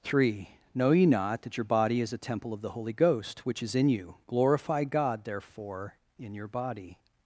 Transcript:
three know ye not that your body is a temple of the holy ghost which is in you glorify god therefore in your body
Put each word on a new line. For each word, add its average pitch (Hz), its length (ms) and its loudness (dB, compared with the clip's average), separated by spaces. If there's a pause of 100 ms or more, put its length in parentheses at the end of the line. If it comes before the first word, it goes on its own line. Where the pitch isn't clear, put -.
three 113 540 0 (160)
know 127 180 4
ye 180 140 8
not 110 380 2
that - 140 -10
your 120 60 -4
body 110 380 2
is 113 100 -2
a 120 60 -6
temple 113 360 -6
of 104 80 -10
the 104 100 -6
holy 113 220 -8
ghost 131 520 0
which 120 160 -4
is 110 140 -6
in 131 120 4
you 95 280 0 (120)
glorify 143 560 2
god 135 420 -2
therefore 101 720 -10 (220)
in 107 160 -12
your 104 140 -10
body 104 520 -8 (260)